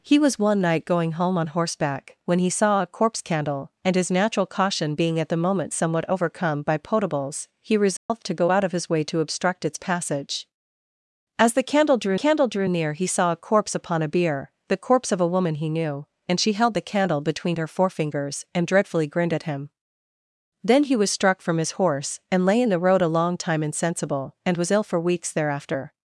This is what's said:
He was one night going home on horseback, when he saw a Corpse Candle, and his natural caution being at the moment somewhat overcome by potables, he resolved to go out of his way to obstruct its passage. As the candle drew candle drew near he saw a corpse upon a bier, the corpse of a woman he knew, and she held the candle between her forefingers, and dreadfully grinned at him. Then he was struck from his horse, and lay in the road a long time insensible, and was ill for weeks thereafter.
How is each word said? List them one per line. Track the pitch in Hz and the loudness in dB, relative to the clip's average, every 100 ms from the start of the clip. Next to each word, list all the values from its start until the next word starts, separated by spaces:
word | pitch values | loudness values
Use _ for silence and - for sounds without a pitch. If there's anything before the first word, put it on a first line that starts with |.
He | - 294 | 4 4
was | 294 220 | 4 2
one | 208 202 | 2 2
night | 175 160 | 2 0
going | - 175 165 | 0 0 0
home | 160 180 185 | -2 0 0
on | 160 | -2
horseback, | 170 165 - 151 135 - - | -2 -4 -2 -4 -4 -10 -12
when | - 180 | -2 0
he | 180 | 0
saw | - 214 202 | 2 2 2
a | 180 | -2
Corpse | - 226 - | 0 -2 -2
Candle, | - 160 147 139 156 _ | -4 -2 -2 -4 -8 _
and | 190 | 0
his | 185 175 | 0 0
natural | 185 214 214 185 | 0 0 0 -2
caution | - 196 - 156 | 0 -2 0 -4
being | 147 165 160 | 0 0 0
at | 160 | -2
the | 165 | 0
moment | 175 196 147 | 0 0 -2
somewhat | - 165 165 160 | -2 -2 -2 -2
overcome | 185 165 - 170 147 | -2 -2 -2 -2 -2
by | 147 156 | -2 -4
potables, | - 220 190 147 139 - - _ | 0 -2 0 -4 -4 -8 -12 _
he | - 214 | -2 2
resolved | 202 175 - - | 2 0 -6 -8
to | - | -6
go | 170 175 | 0 2
out | 190 | 2
of | 190 | 0
his | 175 - | -4 -2
way | 165 | -2
to | 151 165 | 0 -2
obstruct | 151 - 180 180 | -2 -2 -4 -2
its | 156 - | -6 -6
passage. | - 175 - 143 139 - - _ _ _ _ _ _ _ _ - | -4 -4 -2 -6 -6 -10 -12 _ _ _ _ _ _ _ _ 2
As | 233 | 2
the | 269 | 2
candle | 254 294 302 254 | 2 2 4 2
drew | 196 | 2
candle | 190 302 311 254 | 0 2 2 2
drew | 202 190 | 0 0
near | 175 156 | 0 -2
he | 151 185 | -2 -2
saw | - 175 | 2 0
a | 165 | 0
corpse | - 214 196 175 | 2 0 2 -8
upon | - 165 | -2 -2
a | 151 | 0
bier, | 180 170 139 135 _ _ | 0 0 -2 -8 _ _
the | 190 | -4
corpse | - 254 - | 2 0 2
of | 185 | 0
a | 175 | 2
woman | 185 180 151 | 2 0 -2
he | 160 | -2
knew, | 160 160 143 151 _ - | -2 -2 -6 -12 _ -4
and | 180 | 0
she | 220 | 0
held | 202 233 | 2 0
the | 208 | 0
candle | - 208 190 147 | -4 -2 0 0
between | 156 151 180 165 | 0 -2 -2 -2
her | 160 | -4
forefingers, | - 185 - 151 147 143 - - | 0 -2 0 -4 -2 -6 -8 -6
and | 180 170 | -4 2
dreadfully | 190 208 165 151 | 2 2 -2 0
grinned | 175 175 | 0 0
at | 156 | -2
him. | - 139 143 _ _ _ _ _ _ _ _ _ | -4 -8 -8 _ _ _ _ _ _ _ _ _
Then | 190 262 | 2 4
he | 277 254 | 4 2
was | 196 | 0
struck | - 196 185 | 2 2 2
from | - 165 | -2 -2
his | 160 | -2
horse, | - 180 139 147 - _ | 0 0 0 -6 -12 _
and | 185 | 2
lay | 185 220 | 4 2
in | 247 | 2
the | 175 | 2
road | 180 190 | 4 4
a | 170 | 4
long | 165 170 180 | 2 0 -2
time | - 156 | -2 -2
insensible, | 151 - 170 170 151 143 135 _ | -2 -2 -4 -4 -4 -4 -6 _
and | - 170 | -2 0
was | 170 | 2
ill | 202 | 0
for | 208 175 | 0 -2
weeks | 170 175 - | 0 -2 -2
thereafter. | 170 151 143 - 139 131 _ | -2 -2 -4 -4 -6 -6 _